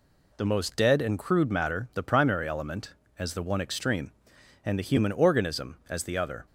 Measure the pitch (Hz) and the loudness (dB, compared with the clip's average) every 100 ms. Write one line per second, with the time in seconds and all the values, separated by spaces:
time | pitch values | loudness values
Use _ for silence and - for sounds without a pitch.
0 | _ _ _ - 104 104 90 - 113 143 | _ _ _ -4 0 0 -2 2 4 4
1 | 113 104 - 180 143 92 80 85 123 - | 2 -2 2 2 4 2 0 -2 -6 -8
2 | - 127 143 90 78 76 76 90 - _ | 0 2 4 0 -2 -4 -4 -8 -10 _
3 | _ - 87 92 87 98 87 - 131 98 | _ -8 -6 -6 -2 -2 -2 -4 -2 -2
4 | - _ _ _ - _ 107 98 92 131 | -4 _ _ _ -20 _ -4 -2 2 2
5 | 104 101 175 139 90 73 65 - _ 82 | 2 4 4 4 0 -4 -10 -14 _ -8
6 | - 90 82 67 - | -4 -4 -4 -6 -14